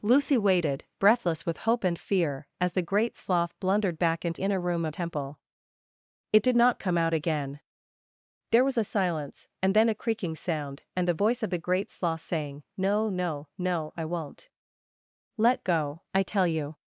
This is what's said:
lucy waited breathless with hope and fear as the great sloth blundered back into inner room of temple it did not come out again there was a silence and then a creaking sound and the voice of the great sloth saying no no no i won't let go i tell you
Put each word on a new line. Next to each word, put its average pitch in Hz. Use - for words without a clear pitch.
lucy 269
waited 185
breathless 196
with 165
hope 233
and 170
fear 151
as 180
the 185
great 208
sloth 175
blundered 190
back 165
into 170
inner 196
room 175
of 160
temple 147
it 208
did 247
not 233
come 175
out 165
again 147
there 240
was 269
a 220
silence 170
and 190
then 226
a 220
creaking 196
sound 147
and 180
the 175
voice 214
of 185
the 180
great 185
sloth 165
saying 147
no 202
no 175
no 175
i 165
won't 160
let 233
go 160
i 196
tell 185
you 156